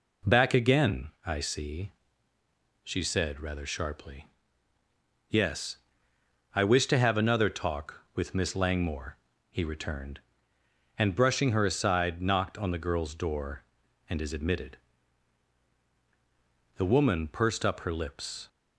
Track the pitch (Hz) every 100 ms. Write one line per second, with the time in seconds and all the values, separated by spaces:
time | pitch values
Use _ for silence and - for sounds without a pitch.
0 | _ _ 101 120 131 131 117 135 131 67
1 | 69 _ - 76 - - 73 78 98 _
2 | _ _ _ _ _ _ _ _ - 95
3 | 80 101 78 71 76 71 71 - 78 73
4 | 71 69 - _ _ _ _ _ _ _
5 | _ _ _ 110 90 69 - - _ _
6 | _ _ _ _ _ 101 101 131 - 135
7 | 123 107 110 117 104 - 87 73 - -
8 | _ - 87 95 87 95 92 92 85 71
9 | 67 - _ _ _ - 80 78 - 71
10 | 69 67 _ _ _ _ _ _ _ -
11 | 104 85 127 127 139 107 101 - 104 90
12 | 87 85 90 98 95 - 101 87 85 85
13 | 78 78 85 76 69 71 _ _ _ _
14 | _ 80 76 76 78 90 69 - _ _
15 | _ _ _ _ _ _ _ _ _ _
16 | _ _ _ _ _ _ _ - 92 131
17 | 139 85 78 - 113 - 104 - 92 82
18 | 78 - - - - _ _